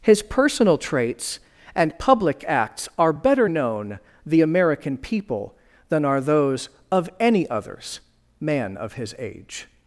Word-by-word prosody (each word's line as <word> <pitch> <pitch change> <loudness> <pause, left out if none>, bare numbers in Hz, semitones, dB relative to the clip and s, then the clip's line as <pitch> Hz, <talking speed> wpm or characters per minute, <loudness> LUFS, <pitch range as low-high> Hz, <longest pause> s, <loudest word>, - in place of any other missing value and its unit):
His 210 -2 +6
personal 260 - +3
traits 125 -6 -3 0.4
and 165 -2 +1
public 180 - +3
acts 110 - -1
are 165 -2 +4
better 245 - +3
known 110 - -3 0.3
the 160 +1 +4
American 160 -4 +2
people 215 - -6 0.3
than 155 -3 +1
are 140 -1 +2
those 140 -2 +1 0.2
of 185 -2 +1
any 225 -8 +3
others - - -8 0.4
man 140 -10 -3
of - - -10
his - - -9
age. - - -12
160 Hz, 135 wpm, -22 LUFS, 140-210 Hz, 0.4 s, His